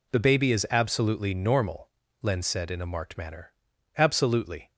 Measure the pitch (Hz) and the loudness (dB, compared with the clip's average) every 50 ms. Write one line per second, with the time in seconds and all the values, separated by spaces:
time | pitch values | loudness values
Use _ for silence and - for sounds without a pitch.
0 | _ _ - 123 104 135 135 135 139 131 117 104 - - 123 117 117 110 - - | _ _ 0 2 4 4 4 6 4 2 2 2 0 0 2 2 2 2 0 0
1 | 117 107 110 - 104 98 95 92 95 110 127 139 113 87 82 - - _ _ _ | 0 0 0 0 -2 -4 -2 -2 0 2 2 2 0 -2 -6 -10 -16 _ _ _
2 | _ _ _ _ - 110 95 90 87 - - 95 87 85 90 87 90 87 87 82 | _ _ _ _ -2 -2 -2 -2 -4 -4 -4 -4 -4 -4 -6 -6 -6 -6 -6 -8
3 | 78 _ - - 82 80 80 80 82 - _ _ _ _ _ _ _ _ _ - | -8 _ -10 -12 -12 -12 -12 -14 -18 -20 _ _ _ _ _ _ _ _ _ 2
4 | 156 156 - - 143 120 117 117 104 82 85 76 - _ _ | 2 2 4 0 2 2 2 0 0 -2 -10 -10 -12 _ _